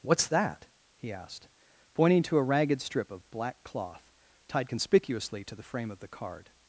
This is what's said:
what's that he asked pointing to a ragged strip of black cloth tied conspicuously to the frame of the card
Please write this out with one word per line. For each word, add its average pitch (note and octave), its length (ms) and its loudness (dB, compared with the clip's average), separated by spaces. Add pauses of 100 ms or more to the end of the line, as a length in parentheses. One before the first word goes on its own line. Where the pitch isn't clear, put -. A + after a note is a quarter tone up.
what's D#3+ 260 4
that D#3+ 380 0 (300)
he A2+ 180 -8
asked F2+ 340 -14 (460)
pointing E3+ 300 6
to D#3+ 140 0
a C#3 60 4
ragged C#3 380 2
strip - 300 -4
of F#2 180 -14
black A#2 340 -8
cloth F2+ 480 -10 (360)
tied C3 200 -2
conspicuously A2+ 800 0
to - 120 -14
the G#2 80 -16
frame A#2 280 -8
of F#2+ 80 -14
the G2+ 80 -14
card F2+ 440 -12 (180)